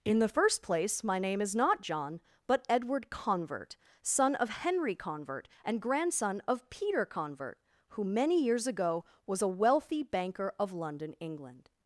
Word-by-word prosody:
"'In 215 +1 +4
the 225 0 +5
first 415 - +4
place 200 +5 0
my 190 -3 +1
name 190 +2 0
is 205 0 -1
not 390 - +4
John, 155 0 -5 0.3
but 260 +1 +3
Edward 245 +3 +1
Convert, 175 - -3 0.3
son 270 0 +4
of 245 -2 0
Henry 345 - 0
Convert, 150 -5 -8 0.2
and 220 +1 -1
grandson 255 - +1
of 250 +1 -1
Peter 405 -1 0
Convert, 140 -4 -7 0.3
who 215 - -5
many 270 - +3
years 235 0 +2
ago 170 -8 -1 0.2
was 195 0 -2
a 205 - +3
wealthy 270 - +3
banker 195 -4 -3
of 205 -1 0
London, 155 -3 -7
England. 145 -7 -12
205 Hz, 160 wpm, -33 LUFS, 170-255 Hz, 0.3 s, the